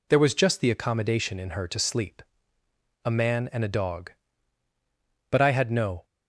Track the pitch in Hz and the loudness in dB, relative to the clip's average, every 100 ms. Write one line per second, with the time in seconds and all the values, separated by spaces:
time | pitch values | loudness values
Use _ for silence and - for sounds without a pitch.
0 | _ 151 147 - 190 - 123 107 123 113 | _ 4 4 4 2 2 0 0 -2 -2
1 | 107 113 - 95 92 87 90 107 - 120 | 0 0 -2 -6 -6 -6 -6 -4 -2 -2
2 | 92 - - _ _ _ _ _ _ _ | -4 -10 -20 _ _ _ _ _ _ _
3 | 120 117 117 120 123 120 107 104 92 87 | -2 0 0 0 -2 -4 -2 -2 -2 -6
4 | 87 _ _ _ _ _ _ _ _ _ | -14 _ _ _ _ _ _ _ _ _
5 | _ _ _ 131 139 131 120 117 107 90 | _ _ _ 2 2 2 0 0 -2 -6
6 | _ _ | _ _